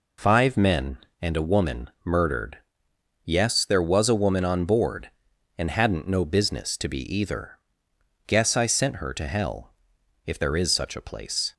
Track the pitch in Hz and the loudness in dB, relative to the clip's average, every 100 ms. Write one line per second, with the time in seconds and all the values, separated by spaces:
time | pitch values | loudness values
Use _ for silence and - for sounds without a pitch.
0 | _ - 101 113 131 117 98 80 67 69 | _ -2 4 4 4 4 4 2 -2 -10
1 | _ _ 85 80 80 101 85 60 60 _ | _ _ -4 -2 2 2 2 -4 -10 _
2 | 85 87 82 62 53 - _ _ _ _ | -2 0 0 -2 -8 -14 _ _ _ _
3 | _ _ - 82 113 - - 98 82 95 | _ _ -2 0 2 0 2 0 4 2
4 | 110 110 101 95 90 90 87 113 85 98 | 4 2 2 2 0 0 2 2 2 -4
5 | - _ _ _ _ - 82 76 113 82 | -14 _ _ _ _ -6 -4 0 0 0
6 | 90 92 80 95 104 - - - - 67 | 0 -2 2 0 0 -4 -8 -6 -6 -6
7 | 62 98 101 - - - _ _ _ _ | -6 -4 -4 -6 -10 -20 _ _ _ _
8 | _ _ - 101 113 127 117 - 135 98 | _ _ 0 2 2 0 0 0 -2 -2
9 | 67 - 76 104 78 50 - _ _ _ | -8 -6 -4 -2 -2 -6 -14 _ _ _
10 | _ _ - - 73 78 87 - 65 - | _ _ -10 -4 0 0 0 0 -2 -8
11 | - 55 50 - - | -12 -14 -8 -6 -6